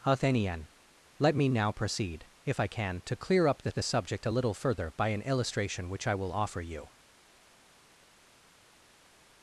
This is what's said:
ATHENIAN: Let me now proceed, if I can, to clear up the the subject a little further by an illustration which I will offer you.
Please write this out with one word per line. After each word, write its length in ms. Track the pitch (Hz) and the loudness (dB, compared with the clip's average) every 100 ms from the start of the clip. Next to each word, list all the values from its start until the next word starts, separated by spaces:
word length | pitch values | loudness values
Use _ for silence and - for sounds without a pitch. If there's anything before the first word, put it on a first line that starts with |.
ATHENIAN: 640 | 139 135 139 127 98 82 78 - - - - - | 2 2 4 4 2 -2 -8 -18 -20 -20 -20 2
Let 160 | 143 | 2
me 120 | 147 139 | 4 4
now 240 | 120 107 | 4 2
proceed, 540 | - 107 - 98 78 - - | 0 -4 -2 -4 -4 -14 -8
if 160 | - 131 | -4 -2
I 60 | |
can, 380 | 107 - 101 90 | -2 -2 -4 -4
to 100 | - | -6
clear 300 | 127 - 185 | -8 2 4
up 160 | 156 131 | 4 2
the 100 | - | -2
the 100 | - | -2
subject 440 | - 123 92 107 117 | 0 -2 -2 -4 0
a 60 | |
little 240 | 117 123 | 0 0
further 380 | 95 139 104 82 - | 0 -2 0 -4 -2
by 140 | 107 | 0
an 120 | 104 | 0
illustration 680 | 117 135 110 - 101 - 90 | -2 -2 0 -2 -2 -4 -6
which 200 | 98 123 | -4 -2
I 80 | 101 | -2
will 160 | 95 | -2
offer 300 | 92 104 95 | -2 -2 -4
you. 280 | 82 78 73 - - - - - - - - - - - - - - - - - - - - - - - - - | -8 -10 -12 -20 -20 -20 -20 -20 -20 -20 -20 -20 -20 -20 -20 -20 -20 -20 -20 -20 -20 -20 -20 -20 -20 -20 -20 -20